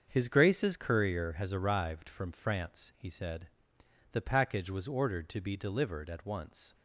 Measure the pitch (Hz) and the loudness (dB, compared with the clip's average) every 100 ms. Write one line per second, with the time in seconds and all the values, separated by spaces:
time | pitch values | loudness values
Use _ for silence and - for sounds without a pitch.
0 | _ 131 120 143 170 190 202 175 - 113 | _ 0 4 8 8 6 0 0 2 4
1 | 101 87 82 80 98 95 98 101 82 80 | 4 2 -2 -2 -2 0 2 2 0 -6
2 | - - 90 - - 98 85 - - _ | -12 -8 -8 -4 -2 -2 -4 -10 -14 _
3 | 98 - 90 82 87 _ _ _ - _ | -12 -6 -6 -6 -10 _ _ _ -20 _
4 | _ 120 - 135 131 104 90 95 98 131 | _ -4 2 2 2 -2 -4 -6 -4 -2
5 | 139 90 80 107 98 98 101 107 135 78 | 0 -2 -4 -6 -4 -4 -4 -2 -2 -4
6 | 78 82 101 101 76 - - - | -8 -10 -6 -6 -6 -12 -14 -14